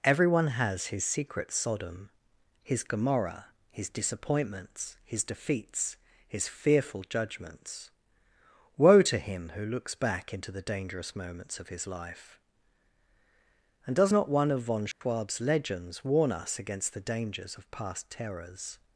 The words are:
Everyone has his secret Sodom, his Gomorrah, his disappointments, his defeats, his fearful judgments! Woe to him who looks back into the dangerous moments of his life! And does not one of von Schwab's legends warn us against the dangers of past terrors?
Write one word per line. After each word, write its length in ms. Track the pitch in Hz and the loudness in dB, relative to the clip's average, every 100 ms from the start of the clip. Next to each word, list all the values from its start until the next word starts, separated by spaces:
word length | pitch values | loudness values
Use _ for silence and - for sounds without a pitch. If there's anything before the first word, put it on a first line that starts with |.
Everyone 440 | 135 143 175 170 160 | 6 6 6 6 4
has 400 | 120 113 95 - | 2 0 0 -4
his 180 | 101 | -4
secret 460 | - - 143 - - | -2 -2 -4 -6 -4
Sodom, 580 | - 117 107 87 87 101 _ _ _ _ _ | -4 -2 -4 -6 -10 -16 _ _ _ _ _
his 200 | - 131 | -4 -2
Gomorrah, 640 | - 107 127 135 90 87 - _ _ | -2 0 2 2 0 -6 -16 _ _
his 180 | - 98 | -10 -6
disappointments, 1080 | - - 110 - 147 131 95 95 - - - | -4 -4 -4 0 0 0 -6 -12 -10 -12 -12
his 180 | - 110 | -8 -4
defeats, 720 | - 107 - 131 - - - - _ _ _ | -4 -6 -2 -2 -2 -6 -6 -8 _ _ _
his 200 | 104 - | -6 -6
fearful 560 | - 151 147 - 98 92 | 0 4 4 4 -8 -4
judgments! 840 | 113 110 - 82 78 - - - _ _ _ _ _ _ - _ - | -4 -4 -8 -14 -14 -14 -14 -16 _ _ _ _ _ _ -20 _ 8
Woe 240 | 156 202 | 10 10
to 160 | 175 110 | 8 0
him 340 | 104 92 85 104 | -2 -8 -8 -8
who 100 | 107 | -4
looks 300 | 120 - - | -6 -6 -2
back 360 | 117 92 - | -2 -2 -6
into 200 | 98 - | -10 -8
the 100 | 98 | -10
dangerous 560 | 92 101 92 90 85 101 | -6 -6 -6 -8 -8 -10
moments 420 | 90 87 - - | -10 -10 -12 -12
of 80 | 87 | -10
his 180 | 87 98 | -10 -8
life! 540 | 90 85 85 - - _ _ _ _ _ _ _ _ _ _ _ _ _ _ - | -8 -10 -14 -20 -20 _ _ _ _ _ _ _ _ _ _ _ _ _ _ -2
And 80 | |
does 200 | 131 196 | 4 6
not 180 | 208 151 | 4 4
one 220 | 143 147 | 4 4
of 100 | 135 | 2
von 240 | 117 110 | 0 -2
Schwab's 560 | 104 - 127 113 104 - | -2 -4 -4 -2 -4 -2
legends 640 | 123 156 - 92 87 - | 2 0 0 -6 -6 -10
warn 260 | 131 147 147 | 0 2 4
us 280 | 85 - - | 0 -4 -8
against 340 | 104 98 - | -6 -4 -4
the 80 | 107 | -6
dangers 540 | 98 113 113 98 95 | -4 -4 -4 -6 -12
of 160 | - - | -14 -14
past 360 | - 101 92 - | -8 -8 -8 -12
terrors? 680 | - 110 90 85 95 - - _ | -8 -8 -8 -10 -12 -14 -14 _